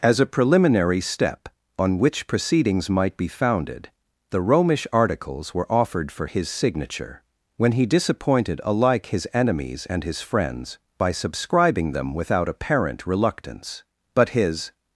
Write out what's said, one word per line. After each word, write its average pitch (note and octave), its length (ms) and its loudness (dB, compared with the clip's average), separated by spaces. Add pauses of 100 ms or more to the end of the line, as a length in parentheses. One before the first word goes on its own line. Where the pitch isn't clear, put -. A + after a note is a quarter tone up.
As A#2 160 4
a C3+ 60 4
preliminary B2+ 720 4
step, - 480 -4 (300)
on F#2+ 220 0
which C#3 260 0
proceedings G#2 640 0
might F#2+ 280 0
be F2+ 100 -2
founded, E2+ 640 -4 (400)
the F#2+ 100 0
Romish D3+ 500 2
articles E2 640 0
were F2 180 -2
offered F#2+ 400 0
for - 140 -6
his E2+ 240 -4
signature, C#2+ 760 -6 (360)
when A#2 160 2
he B2 120 2
disappointed B2+ 800 0
alike A#2 440 0
his F#2 260 -4
enemies E2 560 -2
and F2+ 160 -4
his E2 160 -6
friends C2 560 -4 (220)
by F#2 140 0
subscribing G2 800 0
them C2+ 200 -4
without E2+ 340 0
apparent E2 600 -2
reluctance. F#2 760 -4 (300)
But A#2+ 180 4
his E2+ 400 0 (240)